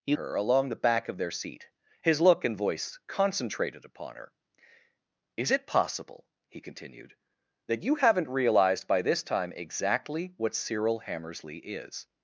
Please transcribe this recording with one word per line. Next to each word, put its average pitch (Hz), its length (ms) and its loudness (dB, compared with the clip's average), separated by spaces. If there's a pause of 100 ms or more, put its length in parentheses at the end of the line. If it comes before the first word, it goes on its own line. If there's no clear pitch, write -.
He 143 100 2
her 76 200 -4
along 120 340 2
the 120 80 -4
back 117 320 2
of 98 100 -6
their 90 120 -2
seat, - 380 -10 (340)
his 151 180 2
look 175 240 6
and 113 120 0
voice 90 500 -2
concentrated 110 760 -2
upon 62 320 -14
her. 57 160 -16 (1040)
"Is 135 140 -2
it 269 160 0
possible," - 600 -2 (220)
he - 120 -14
continued, 62 540 -16 (520)
"that 117 160 -2
you 262 140 0
haven't 190 320 4
realized 110 580 4
by 92 160 2
this 127 200 0
time 90 300 -2
exactly 104 840 -4
what 110 180 -2
Cyril 110 460 -2
Hammersley 82 580 -10
is?" 76 480 -12 (160)